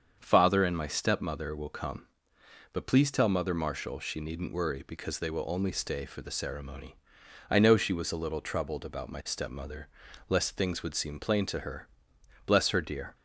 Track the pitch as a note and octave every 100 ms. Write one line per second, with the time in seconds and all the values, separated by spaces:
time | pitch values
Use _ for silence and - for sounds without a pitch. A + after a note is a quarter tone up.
0 | _ _ - G2 F2+ G2 F#2 F2 D2+ -
1 | - G#2 E2+ D#2 D2 D2+ D2 - D2+ -
2 | _ _ _ _ - - - F#2+ - C3
3 | C#3 - A2 F#2+ F2 E2+ D2+ D2+ - C#2+
4 | - D#2+ D2+ E2 E2+ F2 E2 C#2 - -
5 | - - E2 D#2+ - F2+ G2 - - C#2+
6 | C#2 - - - C#2+ C#2 C#2+ D2 D2 -
7 | _ - - - - G#2 G#2+ A2 - F2
8 | D#2+ E2+ D#2+ D#2 - E2+ D2+ D2+ D#2 C2+
9 | B1+ C#2+ - - B1 C2 C#2 D2 C#2+ -
10 | - - - F#2 - - F#2 E2+ E2+ -
11 | D2+ D2+ - G#2 F#2+ D#2 D2+ C#2 - _
12 | _ _ - - - G2+ - F#2+ D#2 C#2+
13 | C2+ -